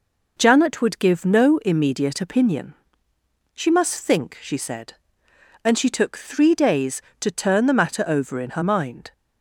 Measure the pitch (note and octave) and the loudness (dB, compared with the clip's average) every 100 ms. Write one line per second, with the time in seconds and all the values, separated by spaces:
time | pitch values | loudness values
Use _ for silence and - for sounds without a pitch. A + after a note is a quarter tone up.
0 | _ _ _ - A#3 C4+ D#4+ - A3+ - | _ _ _ 0 4 4 2 0 -4 0
1 | F#3 F3 F#3 G#3+ C4+ D#4 G3 D#3+ C#3+ B2+ | 0 0 2 2 4 2 0 0 0 -2
2 | C#3 - F3 B3+ B3 C#3 - - _ _ | -4 -4 -4 0 0 -2 -8 -20 _ _
3 | _ _ _ _ _ - E4+ E4+ F4 - | _ _ _ _ _ -6 0 2 0 -4
4 | - G3+ A2+ - - C#3 - A#2 A2+ _ | 0 0 0 -14 -8 -8 -6 -12 -14 _
5 | _ _ _ _ _ _ A3+ A3+ B3+ - | _ _ _ _ _ _ -2 0 0 0
6 | G#3+ - - - D4+ E4 C4+ D3 C3 - | -4 -4 -10 2 2 4 2 2 -2 -6
7 | _ _ G#3 - G3+ G3 B3+ B3+ F3 - | _ _ -6 -4 0 2 2 2 0 -2
8 | F3+ D3 C3 B2+ B2 D#3+ F3 G#3 C3+ A2+ | -2 -2 -2 -8 -8 -4 -2 -2 -4 -12
9 | - _ _ _ | -20 _ _ _